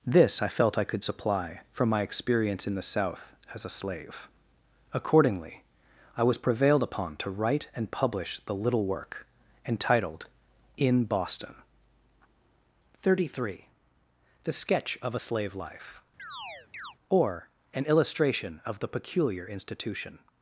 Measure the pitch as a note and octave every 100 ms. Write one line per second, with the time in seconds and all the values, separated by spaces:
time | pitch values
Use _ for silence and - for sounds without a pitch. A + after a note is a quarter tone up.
0 | C3 E3+ B2+ - G#2 - A#2 A2 G2+ G#2+
1 | - - G#2+ G2+ E2+ E2+ - - A#2+ A2
2 | G2+ - - A#2+ G#2+ F#2+ - G2 - G#2+
3 | F#2+ - - - - G#2+ F#2 - F#2+ E2+
4 | C#2+ - - _ _ _ _ _ _ -
5 | - D#3+ C#3+ F#2+ D#2 - _ _ _ -
6 | - - A#2+ A#2+ - A#2 C#3 D3 B2 -
7 | F2 D2+ G2 G2 A2 D3 - - A2 -
8 | B2+ G#2 E2 - - G2 A2+ A2+ F#2+ E2+
9 | - - - _ _ _ - A2+ - A#2+
10 | F2+ D#2+ - _ _ _ _ - C3 B2
11 | A2 G2+ F2+ - - - _ _ _ _
12 | _ _ _ _ _ _ _ _ _ _
13 | G3 F#3 E3 - A2+ F2+ - _ _ _
14 | _ _ _ _ - - - F3+ - -
15 | A#2+ A2+ - A2+ G2+ F#2+ E2 - - -
16 | _ - - B5+ A5 - A#4 - C6+ -
17 | _ F#3 A#2+ F2 - _ _ C3+ C#3+ D#3
18 | D3 - D3 A#2 G2 D#2 - G2+ - B2
19 | - F#3 C#3 F2+ F#2 G2+ - G#2+ A#2 G2
20 | - E2 _ _